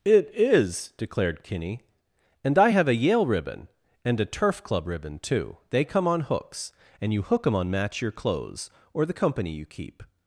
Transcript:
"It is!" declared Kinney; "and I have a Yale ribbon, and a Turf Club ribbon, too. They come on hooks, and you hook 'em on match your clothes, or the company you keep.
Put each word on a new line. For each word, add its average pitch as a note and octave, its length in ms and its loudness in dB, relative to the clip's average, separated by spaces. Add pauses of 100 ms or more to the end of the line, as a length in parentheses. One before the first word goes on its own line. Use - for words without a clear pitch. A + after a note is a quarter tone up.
"It G#3 300 6
is!" E3+ 640 2
declared F#2+ 460 -2
Kinney; F#2 400 -8 (600)
"and C#3 140 2
I G3+ 120 8
have G3 200 4
a B2 80 4
Yale F#3 300 2
ribbon, C#2 420 -2 (360)
and A#2+ 160 0
a G#2 60 0
Turf - 380 -2
Club F2 240 -2
ribbon, D#2 320 -8
too. D#2 400 -4 (120)
They C3+ 140 0
come F3+ 220 0
on E3+ 160 0
hooks, - 500 -6 (280)
and G#2 120 -2
you G#2 100 0
hook A#3 240 -2
'em A#2 100 2
on F2+ 140 -2
match G2 300 -4
your A2+ 120 -4
clothes, B1+ 580 -6 (240)
or D#3 120 0
the F3 80 -8
company C3 360 -2
you D#2 160 -8
keep. - 360 -14 (240)